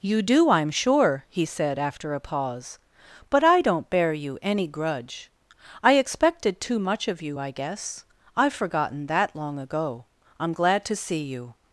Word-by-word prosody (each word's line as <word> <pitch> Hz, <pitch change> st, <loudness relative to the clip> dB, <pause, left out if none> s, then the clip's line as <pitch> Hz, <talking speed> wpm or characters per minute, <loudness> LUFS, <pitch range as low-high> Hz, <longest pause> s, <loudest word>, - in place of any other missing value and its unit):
"You 215 Hz, +2 st, +1 dB
do, 295 Hz, +10 st, +6 dB
I'm 155 Hz, -, +4 dB
sure," 250 Hz, -, +3 dB
he 170 Hz, -3 st, -1 dB
said 150 Hz, -4 st, -3 dB
after 145 Hz, +1 st, -4 dB
a -, -, -5 dB
pause. 130 Hz, -4 st, -6 dB, 0.5 s
"But 280 Hz, +2 st, +4 dB
I 345 Hz, +2 st, +8 dB
don't 175 Hz, -, 0 dB
bear 170 Hz, -3 st, +2 dB
you 145 Hz, -3 st, -8 dB
any 200 Hz, 0 st, 0 dB
grudge. 155 Hz, -5 st, -6 dB, 0.5 s
I 245 Hz, +3 st, +9 dB
expected 275 Hz, -, +2 dB
too 240 Hz, -2 st, -2 dB
much 205 Hz, +3 st, -2 dB
of 185 Hz, -6 st, -4 dB
you, 145 Hz, -2 st, -7 dB
I 140 Hz, 0 st, -6 dB
guess. 145 Hz, +11 st, -8 dB, 0.3 s
I've 285 Hz, -, +4 dB
forgotten 150 Hz, -, -3 dB
that 180 Hz, +3 st, +1 dB
long 145 Hz, -2 st, -7 dB
ago. 135 Hz, -3 st, -5 dB, 0.3 s
I'm 165 Hz, +2 st, -2 dB
glad 180 Hz, +4 st, +2 dB
to 215 Hz, -, -2 dB
see 170 Hz, -6 st, -4 dB
you." 120 Hz, -4 st, -10 dB
160 Hz, 175 wpm, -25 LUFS, 145-210 Hz, 0.5 s, I